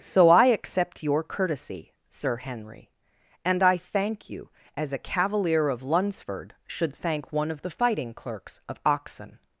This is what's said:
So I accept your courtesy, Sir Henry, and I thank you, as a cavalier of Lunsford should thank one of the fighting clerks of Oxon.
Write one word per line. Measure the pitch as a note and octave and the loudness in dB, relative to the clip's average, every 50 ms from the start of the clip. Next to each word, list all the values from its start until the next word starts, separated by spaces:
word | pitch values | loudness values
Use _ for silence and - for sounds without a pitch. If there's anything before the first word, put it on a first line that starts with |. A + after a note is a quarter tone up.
| - | 0
So | - - G3 F3 E3 | 2 6 6 8 10
I | E3 F#3 B3 | 10 8 8
accept | C4 A3+ - - - - F#3+ F3 - - - D#3 | 6 4 2 0 0 0 0 0 -2 -6 -6 -2
your | D3 C#3+ D#3 D#3+ | 0 0 0 -2
courtesy, | _ - - F#3+ E3+ D3+ C3+ - - F#2+ F2 - _ _ _ _ _ | _ -4 -2 -2 -2 -2 -4 -6 -8 -10 -12 -12 _ _ _ _ _
Sir | - - - C3+ A#2+ | -6 -2 -2 -2 -2
Henry, | A#2+ - C3+ B2+ A2+ G#2+ G#2+ G#2+ G#2+ - _ _ _ _ _ _ _ _ _ _ _ _ | -4 -6 -10 -10 -10 -12 -14 -16 -18 -20 _ _ _ _ _ _ _ _ _ _ _ _
and | F#3 F#3 F3+ | -2 0 4
I | F#3+ F#3 F#3 | 4 4 4
thank | F3 - - - G3 G3 G#3+ A3 G#3 - - | 2 -4 -4 -2 -2 -2 -2 -4 -8 -10 -12
you, | - E2 - - _ _ _ - _ | -10 -10 -10 -12 _ _ _ -12 _
as | C#3+ D#3 C#3 C#3 | -6 -4 -4 -4
a | B2+ - | -8 -6
cavalier | - - F#3 F#3 G3+ G3+ G#3 F#3+ E3+ D#3+ D#3+ D3+ D3 | -4 -2 -2 0 0 0 -2 0 2 2 2 2 0
of | B2+ A#2+ C3 | -2 -4 -2
Lunsford | C3+ D#3 F3+ G3+ G3+ F#3+ - - - G2 F2+ D#2 G#2 - _ _ | 0 0 2 2 0 -4 -6 -6 -6 -8 -8 -8 -14 -20 _ _
should | - - - E3+ D3 - | -8 -4 -2 -2 -2 -4
thank | - - E3+ D#3 D3+ D3 - | -6 -4 -4 -4 -4 -6 -4
one | D3 D3+ D3+ D#3 | -4 -4 -2 -2
of | D#3+ C#3+ | -6 -6
the | - F3+ | -8 -10
fighting | - - A#3+ A#3+ A3 D3+ B2+ A#2+ A2 | -4 0 0 0 0 -2 -6 -8 -10
clerks | - - C3 A2+ G2 _ - - - _ | -10 -10 -8 -8 -8 _ -12 -14 -12 _
of | - A2 - _ | -12 -12 0 _
Oxon. | D3+ D3 C#3+ _ - - - G#2 G2 G2+ - _ _ _ _ | 2 2 2 _ -6 -6 -6 -8 -12 -16 -20 _ _ _ _